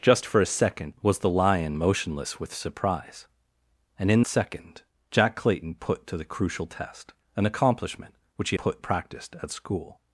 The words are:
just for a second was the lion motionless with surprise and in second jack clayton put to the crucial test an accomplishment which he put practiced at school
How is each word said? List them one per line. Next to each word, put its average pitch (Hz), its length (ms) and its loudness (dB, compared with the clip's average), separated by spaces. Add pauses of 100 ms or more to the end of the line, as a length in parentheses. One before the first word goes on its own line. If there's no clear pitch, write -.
just 123 240 6
for - 160 4
a 92 60 4
second - 460 -2 (100)
was 101 160 2
the 101 100 2
lion 90 480 2
motionless 80 640 -2
with 80 140 -10
surprise - 760 -6 (720)
and 95 100 0
in 113 160 6
second - 560 -4 (300)
jack 113 240 4
clayton 82 400 -2
put - 320 -4
to 87 100 -6
the 78 60 -8
crucial - 420 -4
test - 480 -14 (220)
an 104 100 0
accomplishment 107 720 0 (200)
which - 140 -4
he 98 60 0
put - 320 -2
practiced - 600 -6
at - 80 -10
school - 500 -8 (140)